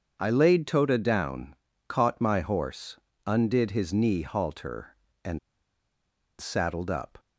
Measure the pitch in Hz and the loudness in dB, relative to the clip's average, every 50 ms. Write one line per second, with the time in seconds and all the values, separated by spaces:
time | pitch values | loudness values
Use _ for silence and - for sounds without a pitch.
0 | _ _ _ - 92 110 117 131 151 175 180 175 151 - - 147 143 139 131 117 | _ _ _ -4 -2 0 4 6 6 6 6 4 2 0 2 2 4 4 2 2
1 | 98 120 113 98 85 69 67 64 64 67 - _ _ _ _ _ _ _ - - | 2 2 2 2 0 -2 -4 -8 -10 -12 -16 _ _ _ _ _ _ _ -2 0
2 | 120 120 - _ 120 110 104 95 78 101 104 87 71 65 - - - - - _ | 0 0 0 _ 0 2 2 0 0 0 -2 -2 -2 -4 -8 -12 -16 -18 -18 _
3 | _ _ _ _ _ 101 104 117 117 107 123 127 117 101 98 113 98 80 92 104 | _ _ _ _ _ -2 2 2 2 2 2 2 0 0 0 -4 -2 0 0 0
4 | 117 113 98 87 - - - 107 90 78 - - - 69 58 55 55 - _ _ | 2 2 0 0 -2 -4 -4 -4 -4 -4 -6 -8 -10 -10 -10 -10 -14 -16 _ _
5 | _ _ _ _ _ 92 85 78 _ _ _ _ _ _ _ _ _ _ _ _ | _ _ _ _ _ -6 -6 -6 _ _ _ _ _ _ _ _ _ _ _ _
6 | _ _ _ _ _ _ _ - - - - 107 87 85 85 85 90 90 90 69 | _ _ _ _ _ _ _ -16 -14 -4 -2 0 0 0 -2 -4 -4 -4 -4 -4
7 | 58 _ _ - _ _ _ | -6 _ _ -20 _ _ _